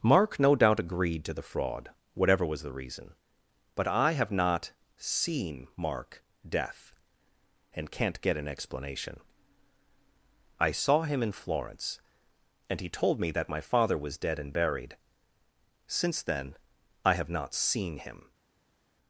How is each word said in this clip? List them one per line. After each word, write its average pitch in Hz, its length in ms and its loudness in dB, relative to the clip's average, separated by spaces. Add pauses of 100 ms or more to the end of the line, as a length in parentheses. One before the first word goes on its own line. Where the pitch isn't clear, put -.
Mark 160 360 6
no 139 160 8
doubt 110 240 6
agreed 87 460 0
to 80 80 -6
the 80 100 -6
fraud, 62 460 -4 (260)
whatever 92 280 6
was 76 200 -2
the 73 80 -8
reason. 65 400 -12 (640)
But 98 120 0
I 120 260 2
have 120 180 -2
not 90 400 2 (260)
seen 82 720 -4 (100)
Mark 71 460 -6 (240)
death, - 460 -4 (800)
and 76 180 -6
can't 104 300 -2
get 87 160 0
an 73 100 -6
explanation. 69 720 -8 (1400)
I 82 120 2
saw 147 320 2
him 147 180 -2
in 110 120 -2
Florence, 65 680 -6 (720)
and 92 100 -2
he 90 100 -6
told 165 300 0
me 82 120 0
that 80 180 -2
my 76 120 -4
father 107 360 2
was 73 200 -6
dead 80 200 -2
and 71 160 -8
buried. 73 440 -2 (920)
Since - 340 -2
then 69 340 -4 (480)
I 90 120 6
have 80 140 -2
not 82 260 -4
seen 87 420 -2
him." - 300 -14 (840)